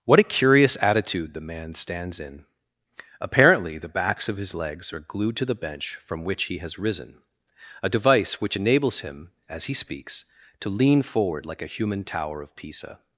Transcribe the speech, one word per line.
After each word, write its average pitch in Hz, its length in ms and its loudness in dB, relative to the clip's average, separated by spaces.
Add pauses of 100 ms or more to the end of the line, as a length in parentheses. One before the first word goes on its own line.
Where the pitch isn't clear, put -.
What 135 160 8
a 214 40 8
curious 135 580 6
attitude 98 540 0
the 80 80 -8
man 80 320 -10
stands 87 460 -8
in! 71 260 -14 (760)
Apparently 120 560 4
the 80 140 -10
backs 95 400 -2
of 101 80 -4
his 98 160 -6
legs 80 400 -6
are 80 60 -10
glued 107 360 -4
to - 80 -4
the 123 100 -2
bench 76 420 -8
from 82 280 -10
which 92 200 -4
he 92 140 -6
has 82 200 -10
risen, 92 400 -6 (640)
a 98 80 -2
device 117 500 4
which 104 160 -2
enables 120 460 2
him, 76 300 -14 (180)
as 80 160 -8
he - 80 -6
speaks, - 500 -8 (380)
to - 80 -4
lean 135 340 4
forward 85 420 -2
like 80 160 -8
a 80 60 -8
human 101 380 -4
Tower 76 360 -6
of 71 140 -16
Pisa. - 460 -10 (160)